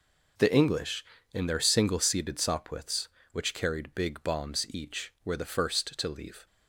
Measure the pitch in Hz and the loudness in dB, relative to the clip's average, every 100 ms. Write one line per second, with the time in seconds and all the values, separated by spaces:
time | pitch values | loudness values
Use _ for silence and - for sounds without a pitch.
0 | _ _ _ - - 131 151 78 - - | _ _ _ 2 6 6 6 2 -2 -8
1 | - - _ 98 87 80 - - 104 90 | -10 -20 _ -4 0 2 4 4 4 2
2 | - 92 80 73 - 80 - 76 - - | 2 0 -2 -2 -2 -2 -4 -12 -6 -6
3 | - _ _ - - - 87 80 76 - | -6 _ _ -4 -4 -2 -2 -2 -6 -2
4 | 87 73 - 80 73 73 - 87 76 - | -2 -2 -2 -2 -2 -4 -4 -8 -8 -10
5 | - _ - 85 - - 82 - - - | -10 _ -6 -4 -2 0 0 0 -4 -4
6 | 87 71 - - - _ | -4 -4 -12 -14 -20 _